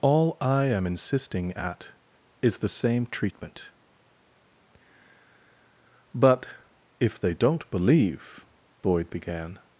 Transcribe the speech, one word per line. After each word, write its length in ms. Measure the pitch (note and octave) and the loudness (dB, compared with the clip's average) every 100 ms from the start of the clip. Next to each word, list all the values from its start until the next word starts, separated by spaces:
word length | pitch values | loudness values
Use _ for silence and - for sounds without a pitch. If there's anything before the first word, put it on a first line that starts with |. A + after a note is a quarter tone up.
All 360 | C#3 D#3 E3 - | 4 2 2 0
I 240 | B2+ C3+ | 0 0
am 220 | C#3 G#2 F2+ | 2 0 -2
insisting 640 | F2 - C3+ - F#2 F2+ | -4 -4 -4 -4 -6 -6
at 400 | - F2 E2+ - - _ _ _ _ | -6 -8 -10 -18 -20 _ _ _ _
is 180 | A#2+ - | -2 0
the 100 | G#2 | -4
same 360 | - A#2 A#2+ | -2 0 -2
treatment." 640 | A#2+ - G2+ - E2+ - - _ _ _ _ _ _ _ _ _ _ _ _ _ _ _ _ _ _ _ _ _ _ _ _ | -4 -4 -6 -6 -16 -16 -20 _ _ _ _ _ _ _ _ _ _ _ _ _ _ _ _ _ _ _ _ _ _ _ _
"But 340 | B2 C3 B2+ - - _ _ _ _ | 4 4 4 -2 -20 _ _ _ _
if 200 | A2+ - | -2 0
they 140 | F#2 | -2
don't 360 | E2 B2 D#3+ - | 2 2 2 -4
believe" 760 | F#2+ F#2 D#3+ G2+ C2+ - - - _ _ _ | 0 4 4 4 0 -14 -20 -20 _ _ _
Boyd 280 | G2 F2 E2+ | 0 0 -2
began. 500 | F2 F2+ E2+ E2 G2 _ | -8 -8 -8 -8 -14 _